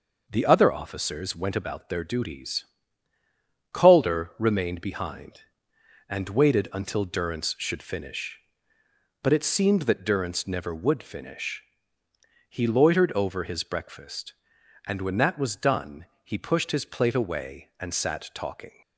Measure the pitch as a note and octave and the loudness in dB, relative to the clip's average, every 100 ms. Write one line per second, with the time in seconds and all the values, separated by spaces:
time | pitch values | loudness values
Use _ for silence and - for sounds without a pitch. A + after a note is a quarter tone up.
0 | _ _ _ A2+ C3 F3+ F3+ C#2+ D2+ D#2 | _ _ _ -2 4 6 6 4 -10 -8
1 | - D2+ F#2 E2+ F#2+ G2 F2 C#2 _ F2 | -6 -6 -8 -4 -2 -2 -4 -8 _ -6
2 | E2 B2 A2 C#2 C2+ - - _ _ _ | -2 -4 -4 -8 -8 -10 -10 _ _ _
3 | _ _ _ _ _ _ _ - F3+ F3 | _ _ _ _ _ _ _ 8 10 10
4 | G#2 E2 E2+ - A2 G2+ F2 F2 G2+ - | 6 -2 -4 0 0 2 -2 -4 -8 -6
5 | F2 D2 D2 - _ _ _ _ _ _ | -8 -10 -18 -20 _ _ _ _ _ _
6 | _ G2 F#2+ G#2 D3 A2+ G2 G2 G2 G#2+ | _ -6 -2 4 4 4 0 -6 -2 -2
7 | F#2+ F#2 E2+ D#2+ C#2+ - - D#2+ - F2 | -2 -2 -2 -4 -6 -6 -6 -8 -8 -10
8 | C#2 - - - _ _ _ _ _ _ | -8 -10 -10 -14 _ _ _ _ _ _
9 | _ _ C3+ D3 - - G3 G3+ B2 G2+ | _ _ 2 2 2 2 4 4 2 0
10 | G2 G2+ F2+ F2 - F2+ F2 E2 G#2 D3+ | 0 0 0 -4 -4 -4 -4 -2 0 -2
11 | - D2 C2 C2+ - - _ _ _ _ | -4 -14 -12 -10 -8 -8 _ _ _ _
12 | _ _ _ _ _ - A#2 A2+ D#3 E3+ | _ _ _ _ _ -2 2 6 6 6
13 | F3+ G2+ G2 F#2 F2 E2+ - F2 - - | 2 2 0 -2 -6 -6 -4 -6 -6 -18
14 | C#2+ - - _ _ _ _ - - G2 | -14 -14 -14 _ _ _ _ -14 -8 -4
15 | F#2+ F#2+ D3 D3+ C3 G2 C#3+ G#2 C#2+ C#2+ | -2 0 0 0 -4 0 0 0 -4 -14
16 | E2+ _ _ G2+ - E3 - D3 - - | -18 _ _ -8 -2 -2 0 -4 -6 0
17 | A#2+ B2 G2 D#2+ C2+ C#2 - _ F2+ - | 0 2 -2 -4 -8 -14 -20 _ -6 -4
18 | F2 D#2 - - D2 - - _ _ | -4 -6 -10 -10 -10 -10 -18 _ _